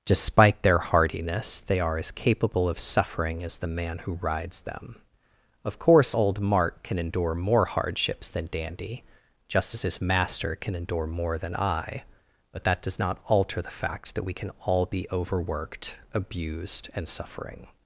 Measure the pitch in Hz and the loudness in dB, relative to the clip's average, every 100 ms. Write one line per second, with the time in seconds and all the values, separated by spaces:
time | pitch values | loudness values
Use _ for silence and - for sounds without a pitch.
0 | - 92 - - 107 - 98 85 - 85 | 6 4 6 8 6 6 4 4 4 4
1 | 82 87 85 92 - - - 92 82 80 | 4 0 -4 -4 -2 -2 0 0 0 -2
2 | - - 127 110 113 92 90 82 - 104 | -4 0 0 2 0 0 0 0 2 2
3 | 95 - 82 82 85 - 87 82 85 82 | 0 -4 -4 -4 -4 -4 -2 -4 -6 -6
4 | - 87 85 78 82 - - - - - | -6 -4 -4 -4 -4 -4 -4 -12 -16 -20
5 | _ _ _ _ _ _ 107 - - 165 | _ _ _ _ _ _ -10 0 6 8
6 | 135 117 101 101 101 101 85 - - 90 | 8 2 2 2 2 2 0 -4 -6 -4
7 | 82 92 85 82 95 117 92 - 82 - | -2 -2 -2 -2 2 2 2 0 -4 -4
8 | - - - 85 82 82 80 87 90 123 | -4 -4 -4 -4 -6 -6 -8 -8 -10 -10
9 | - - _ _ _ 95 - - 95 - | -14 -20 _ _ _ 2 4 4 4 0
10 | 90 92 87 - 85 82 - 90 87 85 | 0 0 2 0 -2 -6 -6 -6 -4 -4
11 | 80 85 85 82 85 90 98 80 - - | -4 -4 -4 -4 -4 -4 -2 -2 -6 -12
12 | - _ _ _ _ - 92 90 - - | -14 _ _ _ _ -4 -2 0 -2 -2
13 | 95 - - 104 95 - - - 85 85 | -2 -4 2 2 2 -4 -8 -6 -6 -6
14 | - - 95 - 95 - - 92 90 95 | -6 -6 -6 -6 -10 -6 0 2 2 -2
15 | 87 92 87 92 85 76 76 - - - | -4 -4 -2 -4 -2 -6 -8 -8 -8 -8
16 | - 110 95 87 80 80 90 - - - | -6 -4 -4 -6 -4 -6 -2 -2 -2 -6
17 | 82 - - - 50 - - _ | -2 -2 -4 -10 -12 -12 -20 _